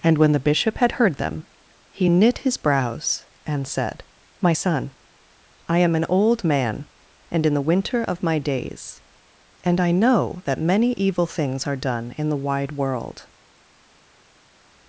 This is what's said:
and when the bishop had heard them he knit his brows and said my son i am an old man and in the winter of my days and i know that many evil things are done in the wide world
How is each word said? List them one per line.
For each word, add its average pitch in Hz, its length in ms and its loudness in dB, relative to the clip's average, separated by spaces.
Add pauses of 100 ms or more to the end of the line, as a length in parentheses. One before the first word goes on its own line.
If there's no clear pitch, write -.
and 160 140 4
when 151 140 6
the 147 80 2
bishop 147 380 0
had 240 160 2
heard 185 240 0
them 156 280 -6 (480)
he 185 140 2
knit 185 340 4
his 262 160 -2
brows 139 720 -2 (220)
and 143 180 -2
said - 380 -4 (380)
my 180 100 4
son 147 420 -2 (800)
i 170 80 2
am 170 160 4
an 160 160 0
old 214 340 2
man 131 440 0 (420)
and 156 160 0
in 147 80 4
the 143 140 0
winter 196 360 0
of 180 200 -4
my 160 160 0
days - 600 -6 (640)
and 175 160 2
i 175 120 2
know 185 540 2
that - 140 -2
many 214 340 2
evil 185 340 0
things 139 400 -4
are 139 80 -2
done 123 420 -6
in 151 100 -2
the 143 160 -2
wide 139 300 -4
world 135 540 -6 (1600)